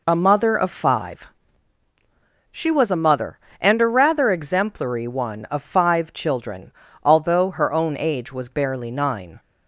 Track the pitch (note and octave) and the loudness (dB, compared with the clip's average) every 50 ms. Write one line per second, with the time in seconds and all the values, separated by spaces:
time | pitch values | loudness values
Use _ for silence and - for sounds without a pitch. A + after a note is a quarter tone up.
0 | _ - E3+ E3+ F3+ F#3+ G3+ G3+ A3+ A3 A3 - - F#3 - - - C#3 B2+ A2 | _ 0 0 2 4 4 4 4 2 0 0 0 -2 -4 -4 -2 0 0 0 0
1 | F#2+ F2 E2+ - - - _ _ _ _ _ _ _ _ _ _ _ _ _ _ | -4 -10 -14 -16 -20 -20 _ _ _ _ _ _ _ _ _ _ _ _ _ _
2 | _ _ _ _ _ _ _ _ _ _ - - - D#4+ D#4+ D4+ A#3+ F#3+ F#3+ E3 | _ _ _ _ _ _ _ _ _ _ -14 -6 -2 0 2 2 2 2 0 0
3 | D#3+ D#3 D3+ B2 A2+ E2+ - _ _ _ - _ - G3 A3 A3+ A#3 A#3 A3+ B3+ | 4 2 2 2 0 -8 -10 _ _ _ -12 _ 2 2 4 4 2 2 4 2
4 | C#4 D#4 D#4+ D4+ C#4 A3+ F#3+ E3+ D3+ - F3+ F#3 G3+ G#3+ - - C#3+ B2 B2 A#2 | 2 2 2 2 0 0 0 0 -2 -2 0 0 0 -2 -4 -6 -6 -4 -4 -4
5 | A#2 A#2+ B2 C3+ B2 A2+ G#2 G#2+ G#2 - C#3 C#3+ - - - F#3+ F3 F3 E3+ E3+ | -6 -4 -4 -4 -4 -4 -6 -10 -8 -6 -8 -8 -8 0 0 2 2 4 2 0
6 | E3 - _ - - D#3+ C3+ B2 A2+ A2+ G2 F#2 F#2 - _ _ - _ - - | -2 -4 _ -6 -2 -2 -2 -2 -4 -8 -10 -10 -14 -18 _ _ -20 _ -20 -2
7 | _ C#3+ D#3 D#3+ D3+ E3+ E3+ F3+ F#3 F#3+ D#3 - D3+ C3 C#3+ D#3+ E3 D#3+ D3 - | _ 4 4 4 4 2 2 2 0 0 0 -2 -2 0 2 0 0 -2 -2 -2
8 | C#3+ D#3+ D3+ C3 A#2+ - C3+ B2+ B2+ B2 _ D3 C#3+ C3+ C3 B2+ A#2+ A#2 B2 C#3 | -2 -2 -2 -4 -6 -8 -10 -10 -10 -6 _ -2 -2 -2 -4 -6 -8 -8 -4 -2
9 | C#3+ C#3+ A#2+ G2+ F#2 E2+ E2+ G2 _ _ _ _ _ | -2 -2 -2 -4 -10 -14 -18 -20 _ _ _ _ _